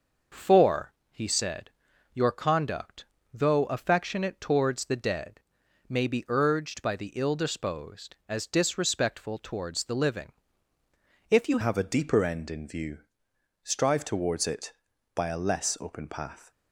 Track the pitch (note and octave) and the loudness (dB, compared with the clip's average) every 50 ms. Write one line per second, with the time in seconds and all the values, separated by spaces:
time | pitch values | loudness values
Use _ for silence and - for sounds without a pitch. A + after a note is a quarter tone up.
0 | _ _ _ _ _ _ - - - - F#3+ F#3+ D#3 G#2 D#2 D2 - - _ _ | _ _ _ _ _ _ -20 -12 4 8 8 10 10 8 4 0 -6 -10 _ _
1 | _ _ _ - A2+ G#2 - - A2 F#2 D#2+ - - - _ _ _ _ _ _ | _ _ _ -8 -4 -2 -2 -2 -2 -2 -6 -8 -12 -16 _ _ _ _ _ _
2 | _ _ _ B2 B2 A#2+ - - - D#3 D#3 D#3+ D#3 A#2 F#2 - - - _ - | _ _ _ 2 2 2 2 2 2 2 2 2 2 -2 -4 -6 -8 -12 _ -20
3 | - _ _ _ _ _ - A2+ C#3 D3+ D3+ D3 C#3+ - C3 - - - F3 F3+ | -20 _ _ _ _ _ -2 0 2 4 4 4 2 0 -2 -4 2 2 2 2
4 | - - - F#3+ F#3+ F#3+ - _ - - D3 C#3+ C3+ C3+ B2+ - - _ C3 B2 | 2 -4 -4 -4 -4 -4 -6 _ -2 2 2 2 4 2 -2 -4 -4 _ -4 -2
5 | - A#2 F#2+ D#2+ - - - - _ _ _ _ _ _ _ _ _ _ B2+ B2 | 0 -2 -2 -2 -6 -12 -16 -20 _ _ _ _ _ _ _ _ _ _ -2 0
6 | B2+ B2 B2 A#2+ - - A#2+ C3+ C#3+ D3+ D3+ D#3 D#3 - - - - A2+ G#2 G2+ | 0 0 -2 -4 -2 0 0 2 2 2 2 0 -4 -8 -14 -6 -4 -4 -4 -4
7 | G#2 G2 - B2 C3 C#3+ D3+ D3+ E3 D3+ - - - G2 E2+ D2+ D2 E2 F#2+ - | -8 -8 -4 -2 0 0 0 -2 -2 -4 -4 -4 -4 -4 -4 -6 -10 -14 -16 -18
8 | - - - _ _ - G#2+ A2 - - - E3 F3 - - - F3+ - - - | -18 -20 -20 _ _ -6 -6 -6 -6 0 0 2 2 2 0 -2 -2 -2 0 0
9 | B2+ A2+ _ - - A2 A2 A2 - - A#2+ G2+ F2 E2+ E2+ - - - A#2+ B2+ | 0 -2 _ -6 -10 -8 -8 -8 -8 -8 -8 -6 -6 -6 -6 -8 -6 -4 -2 0
10 | D3 D3 A#2 G2+ D2 - _ _ _ _ _ _ _ _ _ _ _ _ _ _ | 0 0 0 -4 -12 -14 _ _ _ _ _ _ _ _ _ _ _ _ _ _
11 | _ _ _ _ _ _ G#3+ A#3 - - C4+ A#3+ G#2+ A#2 G#2+ G2+ F#2 - - B2+ | _ _ _ _ _ _ 4 4 6 4 0 2 2 2 2 2 0 2 0 0
12 | A2 - - A2 F#2 E2+ E2+ E2 D#2+ D#2 D#2+ D#2 D#2 C#2+ - E2 D#2+ D2+ D2 D2 | 2 4 4 4 4 2 -2 -4 -6 -8 -8 -8 -8 -8 -6 -6 -6 -6 -8 -10
13 | _ _ _ _ _ _ _ _ _ _ _ _ _ - - - C3 C3+ D3 D3 | _ _ _ _ _ _ _ _ _ _ _ _ _ -8 -2 0 2 0 0 0
14 | - - - F#2+ F2 F2 E2+ E2+ - - - - - - _ _ _ _ _ _ | -2 -4 -4 -2 0 -2 0 -2 -2 -4 -4 -6 -8 -16 _ _ _ _ _ _
15 | _ _ _ - E2+ E2+ E2+ E2+ F2+ G2 F#2 E2 - - - - D2 F2+ - - | _ _ _ -4 -2 -2 -2 -2 0 -2 -2 0 -2 -6 -6 -6 -8 -12 -10 -10
16 | D2+ D2 - - D2+ - - - - - _ _ _ _ | -12 -10 -8 -10 -10 -10 -12 -18 -20 -20 _ _ _ _